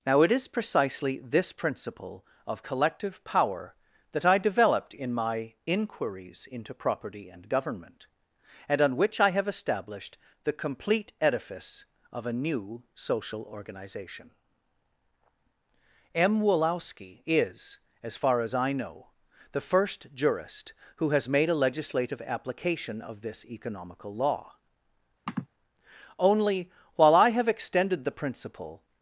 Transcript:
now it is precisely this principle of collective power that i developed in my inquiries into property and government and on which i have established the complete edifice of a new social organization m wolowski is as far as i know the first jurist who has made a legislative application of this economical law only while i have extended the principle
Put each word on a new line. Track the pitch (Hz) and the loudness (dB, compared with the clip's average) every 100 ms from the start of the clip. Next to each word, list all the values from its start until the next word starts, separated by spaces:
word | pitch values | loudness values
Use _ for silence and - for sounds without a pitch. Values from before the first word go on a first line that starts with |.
now | - 139 | 4 6
it | 170 | 6
is | 262 - | 4 0
precisely | - 220 170 139 - 139 135 | 0 2 4 4 0 -2 -4
this | 127 147 - | 0 2 2
principle | - 160 127 - - 95 95 _ _ - | -2 -4 -2 -6 -6 -12 -12 _ _ -8
of | 110 | -8
collective | - 131 151 - 202 - | -4 0 0 0 -8 -8
power | - 190 123 90 90 _ _ _ _ | -2 2 2 -2 -10 _ _ _ _
that | 151 | 0
i | 175 190 | 4 4
developed | 208 190 220 110 - | 2 4 6 4 0
in | - 127 | -8 -4
my | 120 113 113 110 _ - | -2 -2 -2 -6 _ -2
inquiries | 190 214 - 120 95 92 - - | -2 -2 -4 -6 -6 -10 -10 -8
into | 123 107 | -10 -10
property | - 131 107 104 104 92 | -4 -2 -2 -6 -12 -16
and | 90 101 | -18 -2
government | 131 139 104 82 _ - _ _ _ _ - - | -2 -2 -10 -12 _ -20 _ _ _ _ -20 -4
and | 143 | 2
on | 143 127 | 2 4
which | 208 - | 0 4
i | 202 | 2
have | 180 196 | 2 -2
established | - - 104 92 101 - - _ _ | -4 -2 -4 -4 -12 -12 -16 _ _
the | - | -6
complete | 147 151 131 - 220 202 _ | -4 -6 -6 0 -2 -2 _
edifice | 156 123 - 92 - - - _ _ | 0 0 -6 -8 -6 -6 -10 _ _
of | 120 117 | -8 -4
a | |
new | 120 151 135 98 117 _ | -4 -2 -4 -6 -14 _
social | - - 117 - 110 | -10 -4 -2 -2 -8
organization | 107 107 101 95 98 107 95 - 80 _ _ _ _ _ _ _ _ _ _ _ _ _ _ _ _ _ _ | -10 -12 -12 -12 -10 -10 -10 -14 -16 _ _ _ _ _ _ _ _ _ _ _ _ _ _ _ _ _ _
m | 165 185 214 | 0 2 4
wolowski | 214 175 160 175 - - 95 92 | 2 4 2 0 -4 -6 -16 -14
is | - 160 101 85 - - _ _ | 2 2 2 -2 -8 -8 _ _
as | 117 - | -6 0
far | 139 123 | 2 2
as | 113 | 0
i | 127 131 | 0 0
know | 139 98 85 - _ _ _ - | -2 -6 -12 -20 _ _ _ -8
the | 143 | -8
first | - 185 196 - 123 | 2 2 2 -4 -8
jurist | 135 143 98 78 - - - - _ | 0 0 0 -6 -8 -10 -16 -20 _
who | 156 | 2
has | 143 127 | 2 4
made | 143 160 | 2 4
a | |
legislative | 160 131 135 151 135 123 143 | 4 2 2 -2 -2 -2 -6
application | - 120 - - 180 165 - 110 | -6 -6 -6 -4 -4 -2 -4 -8
of | 104 107 | -10 -10
this | 110 107 | -6 -6
economical | - 113 120 98 87 87 104 | -8 -8 -8 -8 -12 -12 -12
law | 104 139 98 - _ _ _ _ _ _ _ - - - _ _ _ _ - - - | -2 0 0 -8 _ _ _ _ _ _ _ -8 -8 -8 _ _ _ _ -20 -20 2
only | 185 214 208 190 175 _ _ | 4 4 2 -2 -6 _ _
while | - 156 | 6 8
i | 165 233 | 8 6
have | 226 233 | 4 0
extended | 220 - 180 190 175 | 0 2 2 2 0
the | 131 | -2
principle | - 143 120 - - 80 82 _ _ | -4 -6 -4 -8 -8 -12 -12 _ _